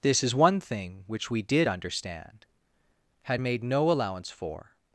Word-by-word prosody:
This 135 0 +4
is 125 -2 +2
one 170 +8 +6
thing 95 - -9
which 110 +1 -6
we 115 -2 -2
did 145 +11 +3
understand 90 +2 -6 0.8
had 125 -1 -2
made 120 -2 -2
no 140 +7 +3
allowance 95 - -1
for. - - -11
120 Hz, 160 wpm, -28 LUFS, 95-135 Hz, 0.8 s, one